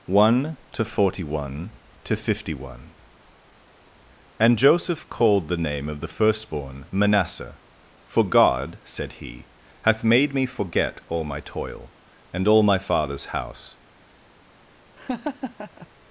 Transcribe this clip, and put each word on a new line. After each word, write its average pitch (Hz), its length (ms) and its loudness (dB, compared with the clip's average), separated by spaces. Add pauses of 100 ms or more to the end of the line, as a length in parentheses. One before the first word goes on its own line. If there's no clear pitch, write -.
One 117 500 4 (140)
to - 120 -4
forty 87 560 0
one 73 340 -8 (320)
to - 100 -2
fifty 82 480 -4
one 64 300 -16 (1500)
And 117 180 6
Joseph 156 520 4
called 101 380 2
the 85 140 0
name 73 260 -4
of 76 140 -6
the 80 60 -6
firstborn 71 840 -2
Manasseh: 98 680 0 (480)
For 113 180 2
God, 85 580 2
said - 300 -8
he, 62 360 -14 (340)
hath 110 200 2
made 135 320 2
me 135 120 0
forget 90 640 -4
all 82 160 -2
my 73 160 -6
toil, 62 500 -10 (400)
and 92 160 0
all 107 160 6
my 101 140 4
father's 76 480 -2 (100)
house. 60 400 -10 (2250)